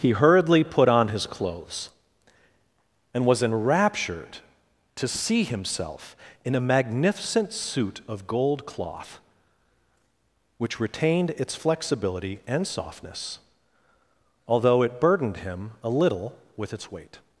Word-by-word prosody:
He 130 - +4
hurriedly 165 - +7
put 150 -5 +4
on 120 -2 +5
his 105 -4 -3
clothes, - - -7 1.2
and 125 +1 0
was 125 0 +4
enraptured 135 - +1 0.6
to - - -3
see 225 0 +1
himself 105 - -6 0.3
in 125 +2 -1
a 130 - +1
magnificent 185 - +1
suit 135 - -3
of 105 -4 -10
gold 135 +6 -1
cloth, - - -10 1.4
which 115 0 -4
retained 160 +9 0
its 130 - -4
flexibility 100 - -2
and 145 +10 -1
softness, - - -8 1.1
although 125 +1 +5
it 125 0 -1
burdened 135 - +3
him 95 +5 -10
a 115 - -3
little 160 +9 +1 0.2
with - - -8
its - - -10
weight. - - -16
125 Hz, 115 wpm, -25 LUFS, 115-165 Hz, 1.4 s, hurriedly